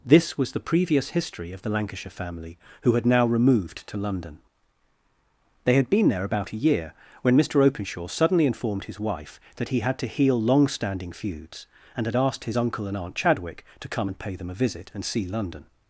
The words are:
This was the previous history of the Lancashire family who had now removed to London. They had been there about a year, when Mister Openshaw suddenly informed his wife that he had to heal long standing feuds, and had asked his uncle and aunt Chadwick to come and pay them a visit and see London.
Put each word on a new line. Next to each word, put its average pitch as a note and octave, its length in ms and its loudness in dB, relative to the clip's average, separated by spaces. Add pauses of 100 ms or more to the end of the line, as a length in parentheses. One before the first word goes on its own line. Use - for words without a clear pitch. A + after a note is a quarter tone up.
This D#3 320 6
was C3 180 -2
the - 140 -6
previous E3 420 0
history F2 420 -4
of F#2 100 -14
the - 80 -6
Lancashire G#2 420 -4
family E2+ 460 -10 (240)
who A#2+ 120 4
had A2+ 120 0
now B2 220 4
removed A#2 600 2
to - 100 -10
London. F#2 420 -6 (1200)
They B2 120 4
had C3+ 160 2
been G#3 160 4
there F#2+ 160 2
about G2+ 300 -4
a A2 40 -8
year, G#2+ 380 -2 (260)
when B2 140 4
Mister D3 260 4
Openshaw G#2+ 460 0
suddenly E3 400 2
informed G#2+ 380 -4
his G2+ 140 -10
wife F#2+ 400 -6 (180)
that B2 120 -4
he B2+ 120 0
had B2+ 180 -2
to B2 80 -4
heal C3 340 2
long C3+ 260 6
standing F#2+ 460 -6
feuds, D#2 560 -10 (300)
and A2+ 80 -2
had A2+ 100 -2
asked C3 300 0
his A2+ 120 -2
uncle A#2 300 -2
and G2 100 -4
aunt F2 200 -6
Chadwick F#2+ 500 -2 (140)
to - 80 -14
come G#2 200 -4
and G2 140 -6
pay F#2+ 160 -8
them F2+ 140 -8
a F#2+ 100 -10
visit B2 340 -2
and G2+ 120 -8
see G2+ 200 -4
London. F#2 400 -6 (240)